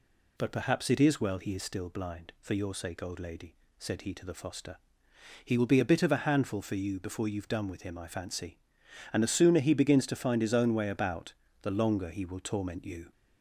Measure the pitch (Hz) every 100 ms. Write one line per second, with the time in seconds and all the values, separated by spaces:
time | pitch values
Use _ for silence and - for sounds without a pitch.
0 | _ _ _ _ 120 110 - 123 - 127
1 | 147 143 104 95 104 95 - 101 90 98
2 | 90 82 82 _ - 104 101 95 92 85
3 | 90 90 87 82 85 _ _ _ - 92
4 | 101 - 90 - 92 - - 85 _ _
5 | _ _ - - - 123 120 131 120 165
6 | 175 139 151 143 127 104 - 101 98 95
7 | 104 - 110 104 - 113 98 90 92 85
8 | 85 95 90 - 85 _ _ _ _ -
9 | - 110 113 - 170 170 131 139 139 139
10 | - 123 127 120 110 120 120 110 104 98
11 | 98 85 - _ _ _ 101 98 110 104
12 | 87 87 87 92 - 107 92 85 95 85
13 | 82 _ _ _